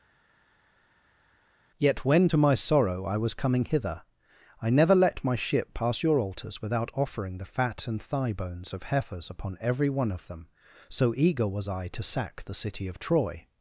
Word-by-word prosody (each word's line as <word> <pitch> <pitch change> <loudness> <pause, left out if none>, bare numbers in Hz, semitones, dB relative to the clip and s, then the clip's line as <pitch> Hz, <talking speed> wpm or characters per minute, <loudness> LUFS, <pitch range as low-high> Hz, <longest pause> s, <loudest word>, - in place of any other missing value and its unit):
Yet, 140 -2 +2
when 170 +6 +6
to 160 -2 +2
my 145 -2 +6
sorrow 110 -9 +2
I 100 +2 -1
was 115 +1 0
coming 125 -2 +1
hither, 150 +1 -2 0.6
I 115 - -1
never 155 +9 +7
let 185 -5 +4
my 125 -2 +1
ship 110 - -1
pass 120 +5 0
your 155 -3 +4
altars 100 0 -5
without 115 +1 -2
offering 110 -9 -4
the 95 - -10
fat 125 +2 -3
and 110 -2 -3
thigh 130 -4 -3
bones 90 0 -8
of 95 - -8
heifers 100 - -3
upon 90 +1 -9
every 125 +5 +1
one 135 -6 -1
of 90 - -10
them, 85 -2 -14 0.4
so 120 -3 +2
eager 140 -7 +3
was 100 0 -4
I 95 -2 -5
to - - -6
sack - - -4
the 100 +1 -3
city 100 -2 -3
of 95 +2 -11
Troy. 140 - 0
115 Hz, 180 wpm, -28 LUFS, 95-140 Hz, 0.6 s, never